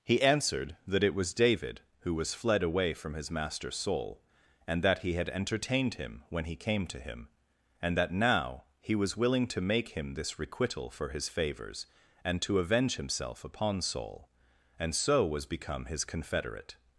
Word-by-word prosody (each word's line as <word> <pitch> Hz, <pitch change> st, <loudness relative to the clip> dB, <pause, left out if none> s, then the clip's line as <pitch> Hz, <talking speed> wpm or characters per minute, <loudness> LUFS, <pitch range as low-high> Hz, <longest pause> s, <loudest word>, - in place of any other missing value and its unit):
He 120 Hz, +1 st, +4 dB
answered 140 Hz, +1 st, +4 dB
that 100 Hz, +1 st, +2 dB
it 100 Hz, -, +5 dB
was 95 Hz, -2 st, 0 dB
David, 120 Hz, 0 st, +4 dB, 0.2 s
who 90 Hz, -, -2 dB
was 80 Hz, 0 st, -1 dB
fled 105 Hz, -5 st, +2 dB
away 85 Hz, 0 st, +2 dB
from 80 Hz, 0 st, -8 dB
his 75 Hz, -1 st, -6 dB
master 75 Hz, -2 st, -4 dB
Saul, -, -, -3 dB, 0.5 s
and 85 Hz, +1 st, -1 dB
that 95 Hz, -1 st, +6 dB
he 90 Hz, -3 st, -1 dB
had 85 Hz, 0 st, -1 dB
entertained 110 Hz, +6 st, 0 dB
him -, -, -10 dB
when 85 Hz, -1 st, -3 dB
he 85 Hz, 0 st, -6 dB
came 105 Hz, -1 st, -1 dB
to -, -, -8 dB
him, -, -, -11 dB, 0.5 s
and 85 Hz, +1 st, 0 dB
that 90 Hz, -1 st, +3 dB
now 95 Hz, -, +3 dB, 0.2 s
he 110 Hz, -, -1 dB
was 100 Hz, -2 st, 0 dB
willing 125 Hz, +1 st, +3 dB
to 105 Hz, -, -3 dB
make 110 Hz, +5 st, +2 dB
him 70 Hz, -4 st, -6 dB
this -, -, -5 dB
requital -, -, -3 dB
for -, -, -6 dB
his -, -, -3 dB
favors, 75 Hz, -, -4 dB, 0.4 s
and 90 Hz, 0 st, -1 dB
to 100 Hz, -2 st, +3 dB
avenge 115 Hz, +8 st, +3 dB
himself 70 Hz, -4 st, -4 dB
upon 105 Hz, -4 st, -2 dB
Saul, 65 Hz, -, -4 dB, 0.5 s
and 80 Hz, -2 st, -2 dB
so 145 Hz, -, +5 dB
was 75 Hz, -3 st, -3 dB
become 65 Hz, -2 st, -6 dB
his -, -, -1 dB
confederate. -, -, -5 dB
95 Hz, 180 wpm, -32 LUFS, 80-110 Hz, 0.5 s, that